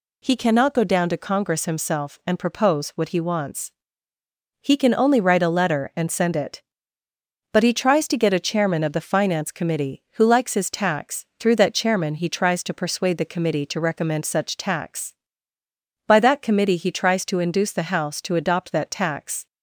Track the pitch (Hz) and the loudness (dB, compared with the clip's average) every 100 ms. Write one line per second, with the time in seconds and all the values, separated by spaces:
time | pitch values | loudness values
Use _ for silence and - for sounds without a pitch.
0 | _ _ - 247 233 220 277 262 196 185 | _ _ -2 0 2 4 2 2 0 0
1 | 175 170 - 202 196 160 - 160 - 156 | 0 -4 -2 -2 0 -4 -2 -4 -2 -4
2 | 143 - - 180 175 - 208 147 147 - | -4 -8 -6 -4 -4 0 2 2 -4 -6
3 | 160 175 165 170 139 - - _ _ _ | -4 -2 -2 -4 -6 -8 -12 _ _ _
4 | _ _ _ _ _ _ - 277 254 220 | _ _ _ _ _ _ 0 2 4 4
5 | 269 269 180 180 170 175 180 147 135 - | 4 4 4 4 2 2 0 -2 -4 -4
6 | 165 - 175 160 135 - _ _ _ _ | -4 0 0 0 -6 -10 _ _ _ _
7 | _ _ _ _ _ 214 233 233 262 294 | _ _ _ _ _ 2 4 2 2 2
8 | - 254 208 185 - 220 202 165 151 160 | 2 0 2 2 0 0 0 0 -2 -4
9 | - 196 202 160 151 - 170 156 139 - | -2 0 0 -2 -4 -4 -2 -2 -4 -6
10 | _ - 226 240 247 208 180 - 190 147 | _ 2 4 4 2 -4 -4 -4 -4 -4
11 | - - - _ 226 226 196 - 226 214 | -8 -12 -12 _ 2 4 2 2 -2 0
12 | 151 151 170 - 180 180 - 160 175 - | -2 -4 -6 0 0 0 -4 -6 -6 -2
13 | 185 165 156 175 165 151 143 165 165 - | -2 -2 -4 -2 -2 -2 -4 -4 -4 -2
14 | 165 156 - 160 - - 208 165 - - | -2 -2 -2 -2 -4 -8 -4 -6 -6 -12
15 | - _ _ _ _ _ _ _ _ _ | -12 _ _ _ _ _ _ _ _ _
16 | - 214 240 285 - 202 202 175 180 - | 4 6 6 2 2 2 2 0 -2 0
17 | 185 185 - 180 175 180 208 - 165 180 | 0 0 -2 -2 0 0 -2 -4 -2 -4
18 | 151 - - 170 156 180 - 156 147 - | -4 -8 -2 -2 0 -2 -2 -4 -4 -4
19 | 180 143 - - - _ | -4 -4 -8 -10 -10 _